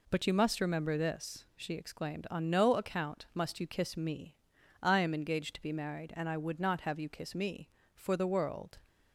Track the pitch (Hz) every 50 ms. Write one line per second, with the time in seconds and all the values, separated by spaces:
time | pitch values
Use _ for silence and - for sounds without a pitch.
0 | _ - - 180 - 202 185 196 220 220 - - 190 180 170 160 156 156 156 151
1 | 160 165 - - - - - - - _ _ - - - 170 156 - - - -
2 | 165 147 151 160 - - 175 170 165 165 170 185 208 240 254 - 208 - - 180
3 | 156 147 - - - _ _ 175 170 - - - 180 - - - 175 - - 170
4 | 160 160 151 131 139 160 _ _ _ _ _ _ _ - - _ - 180 190 196
5 | 180 160 156 151 151 156 160 156 151 - - - - 156 151 156 147 147 151 151
6 | 160 160 - 165 165 165 160 156 151 165 160 156 185 190 185 - - 160 151 156
7 | 156 151 - - 165 - - 175 196 202 - - 156 _ _ _ _ _ _ -
8 | - - 190 170 185 185 190 190 160 139 - - - - - - - _ _ _
9 | _ _